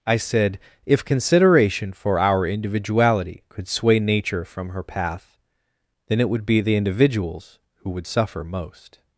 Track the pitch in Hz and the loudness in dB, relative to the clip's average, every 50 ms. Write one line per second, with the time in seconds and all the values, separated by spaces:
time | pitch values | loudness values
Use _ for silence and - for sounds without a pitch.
0 | _ 113 117 113 - - - 113 104 98 95 - _ - _ _ _ - 139 131 | _ 0 -2 -2 -2 -2 0 0 0 0 -2 -6 _ -20 _ _ _ 2 2 2
1 | - - 143 127 - - 170 175 185 190 175 147 110 101 - - 107 95 92 _ | 2 -2 -2 -2 0 2 4 6 6 6 6 6 4 4 0 -4 -8 -8 -10 _
2 | _ 104 98 85 92 101 98 95 92 82 101 107 107 101 104 107 101 110 110 113 | _ -2 0 2 2 2 2 2 0 -2 -2 -4 -4 -4 -4 -4 -4 -2 0 2
3 | 117 117 113 101 90 87 85 - _ _ - - 95 - - - - 113 110 110 | 4 4 2 0 -2 -6 -12 -16 _ _ -14 -12 -8 -8 -6 0 4 4 4 4
4 | 107 104 107 107 104 - - 87 82 - - - 92 90 90 95 90 - - 98 | 4 2 0 0 0 -2 -6 -6 -6 -8 -10 -12 -10 -8 -8 -10 -10 -8 -6 -4
5 | 90 85 - 101 _ _ _ _ _ _ _ _ _ _ _ _ _ _ _ _ | -4 -4 -6 -8 _ _ _ _ _ _ _ _ _ _ _ _ _ _ _ _
6 | _ _ 113 113 123 98 110 113 104 110 113 110 101 110 107 104 101 98 92 107 | _ _ 0 0 0 0 0 -4 0 2 2 2 2 2 0 2 0 -2 2 2
7 | 135 143 123 107 90 82 82 92 - - _ _ _ _ _ _ _ 95 87 90 | 2 2 2 -2 -4 -4 -8 -12 -16 -18 _ _ _ _ _ _ _ -8 -8 -8
8 | 85 - - 120 110 101 - - 82 82 90 92 82 - _ - - - _ _ | -8 -4 -2 -2 -2 -2 -6 -12 -10 -8 -8 -8 -8 -10 _ -20 -20 -20 _ _
9 | _ _ _ | _ _ _